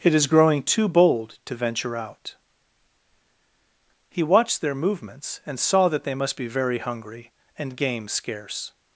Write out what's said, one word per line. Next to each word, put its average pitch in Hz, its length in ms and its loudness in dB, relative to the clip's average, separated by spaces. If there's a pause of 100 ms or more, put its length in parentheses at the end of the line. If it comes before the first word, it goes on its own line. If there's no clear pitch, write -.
It 160 140 4
is 147 120 2
growing 156 360 4
too 220 240 0
bold 170 580 4
to 127 100 -8
venture 120 400 -4
out." - 400 -10 (1700)
He 175 140 -2
watched 196 380 2
their 143 140 -2
movements, 143 720 -6
and 135 140 -8
saw 190 300 4
that 151 140 -2
they 135 120 -4
must 135 200 -4
be 123 120 -6
very 123 320 0
hungry, 117 520 -10 (260)
and 131 200 -8
game 123 300 -2
scarce. - 640 -8 (240)